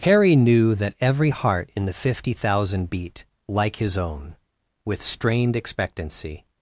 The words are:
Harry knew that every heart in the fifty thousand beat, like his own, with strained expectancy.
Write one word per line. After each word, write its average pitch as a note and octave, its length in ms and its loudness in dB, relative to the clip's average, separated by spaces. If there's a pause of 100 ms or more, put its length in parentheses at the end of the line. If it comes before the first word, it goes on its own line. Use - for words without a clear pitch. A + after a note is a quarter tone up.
Harry G3 340 6
knew A#2 380 6
that G2+ 260 -4
every C#3 300 2
heart G#2+ 480 -2
in G2 120 -2
the F#2+ 60 -4
fifty - 400 -4
thousand G2+ 560 -2
beat, F2 360 -10 (240)
like G#2 280 -2
his G#2 220 -2
own, D#2+ 380 -6 (480)
with G2+ 180 -4
strained A#2+ 540 0
expectancy. - 880 -6 (180)